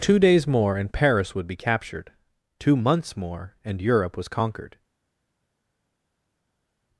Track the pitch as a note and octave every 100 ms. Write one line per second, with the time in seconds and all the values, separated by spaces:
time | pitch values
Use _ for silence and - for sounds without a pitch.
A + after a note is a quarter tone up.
0 | - G3+ F#3+ F3+ D3 B2+ G#2 G2 G2 -
1 | D3 A2 F#2+ G2 F2 F#2 - A2+ - E2
2 | - _ _ _ _ _ - C#3 A2+ E3+
3 | - - F2 E2+ F#2 _ G#2+ F#2+ G#2 A#2
4 | F2+ - - - A2+ - - _ _ _
5 | _ _ _ _ _ _ _ _ _ _
6 | _ _ _ _ _ _ _ _ _